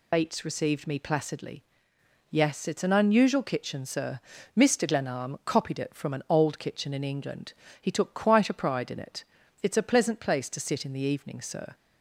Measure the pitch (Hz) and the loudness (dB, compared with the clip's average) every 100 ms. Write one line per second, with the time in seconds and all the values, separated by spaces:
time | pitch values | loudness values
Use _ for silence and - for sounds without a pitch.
0 | _ 170 160 - 160 - 156 147 - 143 | _ 0 0 -4 -8 -4 -2 -2 -4 -6
1 | - 151 - 143 123 143 _ _ _ _ | -2 -4 -4 -10 -10 -16 _ _ _ _
2 | _ _ _ 156 151 - - 156 185 196 | _ _ _ 2 2 2 -8 -4 2 4
3 | 208 220 262 269 233 160 - 143 131 - | 6 6 6 4 -2 -6 -4 -8 -6 -6
4 | 131 131 - - - - 185 - 151 147 | -6 -8 -12 -20 -4 4 4 4 0 0
5 | 131 123 127 143 - 226 - 156 - - | 0 -6 -8 -8 2 0 2 -6 -6 -6
6 | 151 135 - 160 156 147 143 - 147 139 | -4 -4 2 4 4 2 -10 -8 -6 -4
7 | 139 139 135 - - _ - - - - | -4 -6 -8 -12 -14 _ -20 -6 -2 0
8 | 185 - 220 220 196 - 156 127 123 117 | -2 0 6 6 4 -2 -2 -2 -4 -8
9 | - - - _ _ _ 196 - - 247 | -10 -14 -18 _ _ _ -2 0 2 2
10 | 226 220 - 147 - - - 147 139 135 | 2 -4 -2 -2 -2 -8 -4 -4 -4 -4
11 | 139 143 - 123 - - - - _ _ | -2 -2 -4 -12 -10 -10 -12 -16 _ _